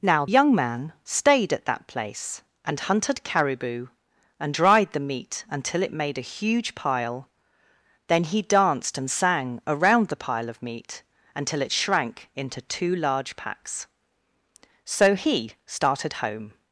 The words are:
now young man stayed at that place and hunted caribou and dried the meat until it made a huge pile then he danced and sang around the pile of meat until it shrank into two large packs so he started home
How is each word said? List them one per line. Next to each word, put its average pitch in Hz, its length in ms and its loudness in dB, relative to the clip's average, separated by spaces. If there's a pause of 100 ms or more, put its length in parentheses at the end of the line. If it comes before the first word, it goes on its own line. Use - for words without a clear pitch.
now 160 220 4
young 262 280 6
man 127 380 0 (120)
stayed 269 480 2
at - 140 -2
that - 220 -4
place - 540 -10 (220)
and 147 160 -4
hunted 214 440 0
caribou 127 640 -2 (500)
and 147 160 -4
dried 196 400 4
the 147 80 -2
meat 139 480 -8
until 151 340 -4
it 156 200 -4
made 147 160 -4
a 123 140 -10
huge 226 420 -2
pile 123 540 -4 (800)
then 170 160 4
he 196 180 0
danced 185 560 2
and 131 120 -6
sang 135 560 0
around 185 440 4
the 143 120 -6
pile 117 280 -4
of - 120 -14
meat 117 400 -12 (320)
until 147 280 -4
it 127 100 -4
shrank 147 600 -2
into 135 280 -10
two 180 340 -4
large 135 400 -2
packs - 500 -12 (960)
so 202 300 4
he 185 380 -2 (140)
started - 480 -2
home 107 400 -8 (180)